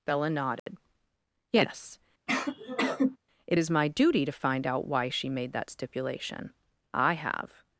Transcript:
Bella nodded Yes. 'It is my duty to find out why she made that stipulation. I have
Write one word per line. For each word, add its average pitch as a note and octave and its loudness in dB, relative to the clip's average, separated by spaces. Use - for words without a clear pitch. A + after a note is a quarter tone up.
Bella D3 2
nodded C3+ -2
Yes. - 0
'It E3+ 4
is D#3+ 2
my D3+ 4
duty B3 4
to C#3 0
find C3+ 0
out B2+ -2
why B2+ 0
she C3+ -4
made B2+ -4
that - -4
stipulation. - -8
I D3 2
have - -8